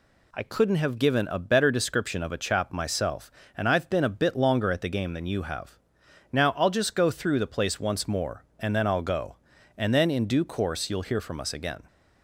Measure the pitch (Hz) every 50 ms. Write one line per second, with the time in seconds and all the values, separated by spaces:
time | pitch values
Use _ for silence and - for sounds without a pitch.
0 | _ _ _ _ _ _ - - 110 _ - - 220 196 196 160 156 143 123 113
1 | 135 147 127 120 104 - - 92 87 - 120 131 147 143 123 123 - - - 120
2 | 107 - - 90 85 82 85 80 - - 110 95 90 - - 87 82 78 - -
3 | 107 87 73 52 - - _ - - - _ - 101 113 143 170 160 _ 190 180
4 | 151 117 98 - 156 170 - 131 131 131 131 127 107 98 90 87 - 90 90 101
5 | 95 87 85 82 85 90 98 98 87 82 80 58 50 - - _ _ _ _ _
6 | _ - - - _ _ - 131 143 143 - 143 160 190 180 226 208 - - 185
7 | 175 165 - - - 175 147 127 107 - - - 104 95 - - 104 104 104 98
8 | - - 104 95 85 65 57 - _ _ _ - - 107 104 110 107 104 95 90
9 | 85 92 90 80 58 - - _ _ _ _ - - _ _ - 110 104 120 143
10 | 160 170 147 127 113 101 123 147 170 - - - 104 87 80 - - - 104 92
11 | 92 - 123 107 - - 85 73 65 - - 76 80 85 65 - - - _ _
12 | _ _ _ _